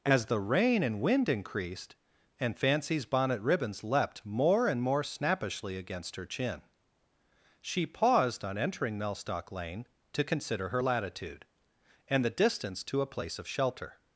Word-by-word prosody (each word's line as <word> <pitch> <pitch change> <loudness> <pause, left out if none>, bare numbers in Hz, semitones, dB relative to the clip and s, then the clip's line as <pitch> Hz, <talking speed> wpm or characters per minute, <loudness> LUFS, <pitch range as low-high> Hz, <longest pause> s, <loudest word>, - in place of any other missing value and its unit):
As 135 -4 +6
the 115 0 +1
rain 195 - +4
and 110 - 0
wind 245 - +3
increased, 95 -3 -4 0.4
and 120 -3 -1
Fancy's 145 +1 +2
bonnet 130 -2 +1
ribbons 120 - 0
leapt 130 +1 0
more 160 - +4
and 120 - +1
more 135 +4 +2
snappishly 145 - -2
against 90 -2 -8
her - - -8
chin, - - -4 1.0
she 175 -2 -1
paused 155 - +3
on 100 0 -5
entering 125 - -2
Mellstock 100 -4 -5
Lane 90 +4 -7 0.3
to 145 - +2
consider 115 - -2
her 125 0 0
latitude, 120 -7 -2 0.6
and 135 -2 +3
the 115 - +2
distance 110 - +1
to 135 - -1
a 140 - 0
place 135 - -6
of - - -10
shelter. - - -2
125 Hz, 155 wpm, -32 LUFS, 105-150 Hz, 1.0 s, As